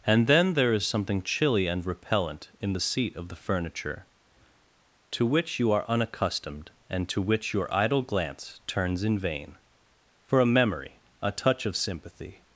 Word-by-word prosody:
And 110 +1 +5
then 175 +6 +7
there 125 -6 +4
is 105 -2 +1
something 100 -3 -1
chilly 105 -1 +2
and 90 0 -2
repellent 90 -3 -3
in 100 -1 -2
the 95 - -3
seat 115 +6 0
of 90 0 -10
the 85 - -11
furniture 85 -1 -5 1.0
to 120 - +1
which 160 +6 +1
you 120 -3 +3
are 105 - +2
unaccustomed 95 -10 -2 0.2
and 90 -1 -3
to 100 - 0
which 110 +3 0
your 100 -3 -2
idle 110 +8 +3
glance 85 - -5
turns 90 0 -2
in 110 -1 +1
vain 75 -6 -5 0.7
for 135 - +4
a 125 - +6
memory, 120 -4 +2 0.2
a 100 - 0
touch 130 +4 +1
of 105 -5 -3
sympathy. 95 -6 -5
100 Hz, 165 wpm, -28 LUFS, 90-120 Hz, 1.0 s, then